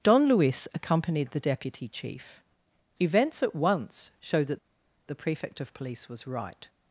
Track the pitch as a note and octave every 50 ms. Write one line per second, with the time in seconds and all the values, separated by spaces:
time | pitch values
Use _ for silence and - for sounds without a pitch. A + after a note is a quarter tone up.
0 | _ G#3 A3+ C4+ D4 C#4 C4 G3+ D3+ C3 C3 - - - - - - - E3 E3
1 | - - D#3+ D3+ C#3+ A#2+ - D3+ - D3+ C3+ - - C3+ - - - A2 - -
2 | - - - - - - - - _ _ _ _ _ _ _ _ _ _ _ _
3 | F3+ E3 D#3+ G#3 C4 D#4+ - - C#4 A#3 - D3+ D3 F#3 G3+ D#3 G#2+ - - -
4 | - - _ _ - - - D#3+ D3 C3+ D3 - _ _ _ _ _ _ _ _
5 | _ - D3 - - E3 D#3 - - - - - C#3+ - _ - C3+ B2+ B2 -
6 | - - A#2+ A#2 - C3 B2+ B2 A2 E2+ - _ - - _ _ _ _